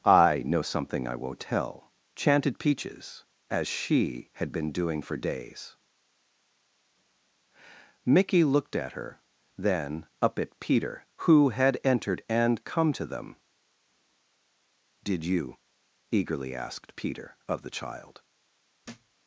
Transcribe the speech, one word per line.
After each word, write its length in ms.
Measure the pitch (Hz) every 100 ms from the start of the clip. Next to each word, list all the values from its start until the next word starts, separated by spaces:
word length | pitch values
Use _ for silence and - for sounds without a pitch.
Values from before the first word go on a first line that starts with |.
"I 380 | 107 92 85 73
know 160 | 65 82
something 440 | 73 - 71 73 62
I 80 |
won't 240 | 60 64 69
tell," 520 | - 110 62 - _ _ _
chanted 420 | - - 143 139 -
Peaches, 680 | 151 143 - - - - _ _ _
as 180 | 98 80
she 640 | - - 147 82 62 -
had 180 | - 78
been 200 | 82 78
doing 300 | 78 85 78
for 160 | - 76
days. 580 | 82 67 58 - - - _ _ _ _ _ _ _ _ _ _ _ _ _ _ _ _ _ _ - - - _
Mickey 400 | - 156 196 180
looked 320 | 151 139 -
at 180 | 95 65
her, 280 | - 57 - _ _ _ -
then 500 | 98 90 73 78 - _
up 180 | 117 -
at 200 | 80 _
Peter, 460 | - 127 64 53 _ -
who 320 | - 151 143
had 300 | 113 135 -
entered 400 | 135 123 - 90 -
and 360 | 113 120 117
come 300 | - - 160
to 120 | -
them. 320 | 71 62 52 - _ _ _ _ _ _ _ _ _ _ _ _ _ _ _ _
"Did 220 | 104 90
you?" 320 | 82 92 65 - _ _ _ _ _
eagerly 440 | 104 85 76 65
asked 400 | 64 58 - -
Peter 420 | - 85 - - - -
of 140 | 80
the 80 | -
child. 500 | - 60 58 - - _ _ _ _ _ _ - - _ _